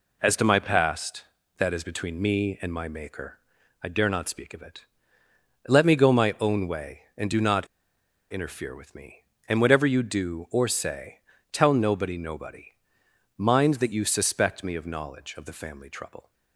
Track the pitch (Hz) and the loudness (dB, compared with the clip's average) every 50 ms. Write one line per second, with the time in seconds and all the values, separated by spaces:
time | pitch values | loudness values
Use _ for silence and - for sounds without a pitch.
0 | _ _ _ _ - 107 101 - 113 110 101 98 - 101 101 92 82 80 78 - | _ _ _ _ 0 0 2 2 4 4 4 4 2 2 2 2 2 2 -2 -6
1 | - - - - - _ _ _ _ _ _ _ 95 90 87 85 80 90 85 - | -10 -12 -12 -14 -20 _ _ _ _ _ _ _ -2 -2 -2 -4 -6 -8 -8 -8
2 | - 87 82 85 98 104 101 101 101 101 95 - - 87 85 82 82 80 78 78 | -8 -6 -6 -2 0 0 0 0 0 -2 -4 -6 -8 -6 -6 -6 -8 -8 -10 -10
3 | 76 71 - - 67 67 - _ _ _ _ _ _ _ _ _ - 85 85 107 | -12 -12 -12 -14 -14 -14 -16 _ _ _ _ _ _ _ _ _ -12 -6 -2 0
4 | 107 104 98 87 82 - - - - _ - 80 - - _ - _ _ _ _ | 0 2 0 -2 -4 -6 -10 -12 -14 _ -16 -18 -18 -20 _ -20 _ _ _ _
5 | _ _ _ _ _ _ _ _ _ _ _ _ _ - 127 143 156 170 160 139 | _ _ _ _ _ _ _ _ _ _ _ _ _ 6 6 6 8 6 6 6
6 | 139 135 127 120 113 107 98 - 113 107 104 101 95 87 85 78 73 67 67 - | 6 6 8 6 4 2 0 0 -2 0 0 0 -2 -4 -6 -8 -8 -12 -16 -20
7 | _ _ _ - 110 101 107 110 110 107 101 95 90 _ _ _ _ _ _ _ | _ _ _ -8 -4 -2 0 2 2 2 2 0 -2 _ _ _ _ _ _ _
8 | _ _ _ _ _ _ 101 95 87 76 - - 82 65 64 73 - - _ 73 | _ _ _ _ _ _ -8 -8 -8 -8 -10 -12 -12 -12 -12 -14 -18 -18 _ -20
9 | 71 64 - _ _ _ _ _ _ - 110 113 117 123 135 139 143 139 127 127 | -20 -20 -20 _ _ _ _ _ _ -2 2 4 6 6 6 6 6 2 2 2
10 | 123 104 101 101 92 87 85 82 82 _ - 123 123 113 - - - 80 71 67 | 0 0 -2 -2 -2 -2 -6 -8 -10 _ -2 0 0 0 -2 -2 -2 -4 -6 -6
11 | 67 - - _ _ _ _ _ _ _ - - 160 147 143 127 107 107 104 92 | -12 -18 -20 _ _ _ _ _ _ _ 0 2 4 4 4 4 4 2 2 0
12 | 98 90 90 87 85 80 78 73 - - - - - - _ _ _ _ _ _ | -2 -4 -4 -8 -8 -8 -10 -10 -12 -14 -16 -18 -20 -20 _ _ _ _ _ _
13 | _ _ _ _ _ _ _ - 98 113 123 135 143 151 147 117 127 113 104 107 | _ _ _ _ _ _ _ -2 2 4 4 4 4 4 2 2 -2 -2 0 -2
14 | 104 - - 107 95 - - - 104 95 - - - 92 87 82 78 85 82 78 | -2 -2 -2 -2 -2 -2 0 0 0 0 0 -6 -8 -8 -8 -6 -8 -8 -8 -8
15 | 76 71 67 67 - - - 87 78 80 78 - 82 80 73 69 71 78 - - | -8 -10 -12 -16 -16 -16 -16 -14 -14 -14 -14 -12 -14 -14 -14 -16 -18 -18 -16 -16
16 | - - - - _ _ _ _ _ _ _ | -16 -14 -16 -20 _ _ _ _ _ _ _